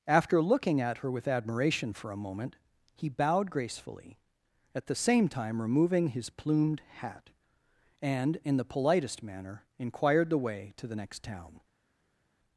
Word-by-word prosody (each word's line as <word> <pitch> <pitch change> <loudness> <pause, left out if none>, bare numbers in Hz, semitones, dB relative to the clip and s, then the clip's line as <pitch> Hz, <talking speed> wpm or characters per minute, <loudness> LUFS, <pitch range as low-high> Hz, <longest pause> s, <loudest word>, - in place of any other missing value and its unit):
After 165 +2 +6
looking 180 - +3
at 120 -1 -2
her 135 - -4
with 125 +1 -6
admiration 125 0 0
for 105 +2 -10
a 100 - -9
moment, 105 +5 -8 0.4
he 160 - -5
bowed 165 +9 +1
gracefully, 125 -9 -7 0.6
at - - -6
the - - -3
same 235 -5 +5
time 115 -4 -4
removing 165 +8 +3
his 120 -3 -6
plumed 155 -1 +1 0.2
hat, - - -11 0.7
and, 140 +4 0
in 140 -2 +2
the 125 - +1
politest 150 +6 +1
manner, 95 -1 -13
inquired 150 +6 +2
the 160 - +3
way 105 -6 -5
to 130 - -10
the 110 - -8
next 100 -2 -9
town. 95 -8 -13
135 Hz, 155 wpm, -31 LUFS, 115-155 Hz, 0.7 s, After